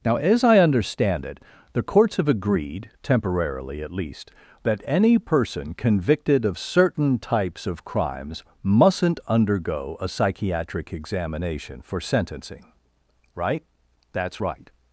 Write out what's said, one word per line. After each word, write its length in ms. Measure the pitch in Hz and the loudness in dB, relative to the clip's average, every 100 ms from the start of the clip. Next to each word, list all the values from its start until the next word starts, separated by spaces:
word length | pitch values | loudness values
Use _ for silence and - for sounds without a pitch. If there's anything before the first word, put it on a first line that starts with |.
Now, 120 | 113 | 0
as 280 | 120 160 233 | 0 2 4
I 140 | 240 214 | 6 6
understand 640 | 170 131 - - 104 82 | 6 4 0 -2 0 0
it, 140 | 67 - - - _ | -6 -14 -18 -20 _
the 100 | 123 | -4
courts 340 | - 196 220 - | 2 2 4 2
have 100 | 147 | 0
agreed 640 | 113 101 95 73 85 113 _ | 0 0 -2 -2 -10 -12 _
temporarily, 800 | - 123 98 90 80 67 67 73 | 0 0 2 -2 -2 -4 -8 -8
at 100 | 76 | -8
least 400 | 90 78 - - _ - _ | -6 -8 -10 -20 _ -20 _
that 180 | 117 107 | -2 -2
any 320 | - 156 226 233 | -2 2 4 4
person 560 | - 151 117 - 71 | 4 0 2 -4 -8
convicted 720 | 85 113 101 92 151 - 139 | -2 2 2 2 0 2 2
of 120 | 110 87 | 2 -4
certain 600 | - 175 185 - 147 123 | -2 2 2 2 0 0
types 480 | - 113 95 - | 0 -2 -2 -4
of 200 | 101 85 | -8 -8
crimes 580 | - 107 78 67 73 80 _ _ | -4 -2 -2 -4 -10 -12 _ _
mustn't 560 | 95 107 185 - 175 170 - | 2 6 6 4 -2 -2 0
undergo 720 | 113 104 101 85 78 69 82 | 0 2 0 -2 -6 -6 -8
a 80 | 92 | -8
psychiatric 840 | - 101 - 98 85 82 87 - | -2 -2 0 -4 -2 -4 -8 -8
examination 920 | 87 76 95 82 80 87 76 - 64 | -10 -6 -4 -4 -4 -4 -6 -10 -18
for 200 | - 92 | -8 -8
sentencing. 640 | - 127 85 71 - - - _ _ _ _ _ _ | -2 -2 -2 -8 -14 -18 -20 _ _ _ _ _ _
Right?" 280 | - 87 156 _ _ _ _ _ | -6 -4 -4 _ _ _ _ _
"That's 300 | 92 90 - | -6 -6 -4
right." 320 | 95 78 - _ _ | -6 -6 -14 _ _